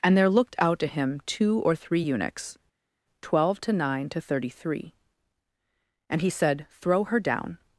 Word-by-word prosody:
And 185 +1 +7
there 190 0 +7
looked 240 +5 +3
out 170 0 +3
to 155 - 0
him 140 -1 -3
two 215 -1 +1
or 165 - +3
three 170 +1 -1
eunuchs. 150 -6 -3 0.6
Twelve 170 +6 +2
to 225 - -2
nine 140 -6 -1
to 165 - -4
thirty 135 -5 -4
three 155 -3 -6 1.2
And 160 +1 0
he 185 - +2
said, 150 -3 0
Throw 180 +3 +1
her 235 +3 +1
down. 185 -4 -3
165 Hz, 170 wpm, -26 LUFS, 145-190 Hz, 1.2 s, And